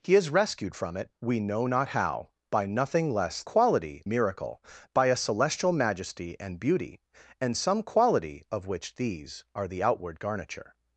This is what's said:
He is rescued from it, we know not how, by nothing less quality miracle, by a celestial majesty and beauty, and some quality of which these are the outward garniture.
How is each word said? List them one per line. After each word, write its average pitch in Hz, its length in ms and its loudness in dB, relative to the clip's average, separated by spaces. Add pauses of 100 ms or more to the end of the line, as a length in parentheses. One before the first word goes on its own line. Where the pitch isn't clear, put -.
He 180 120 6
is 175 160 4
rescued 165 440 0
from 87 220 -6
it, - 140 -8 (100)
we 120 180 0
know 104 280 0
not 127 220 0
how, 85 400 -2 (200)
by 104 160 0
nothing 135 460 0
less 95 320 -2
quality 101 680 2
miracle, 98 520 -2 (320)
by 131 140 6
a 127 100 4
celestial 139 540 2
majesty 95 680 -2
and 92 180 -8
beauty, 127 400 -2 (420)
and 120 160 0
some 208 260 0
quality 135 680 2
of 92 160 -4
which 92 280 -6
these 82 500 -6 (100)
are 101 140 -4
the 92 140 -4
outward 90 360 0
garniture. - 560 -8 (220)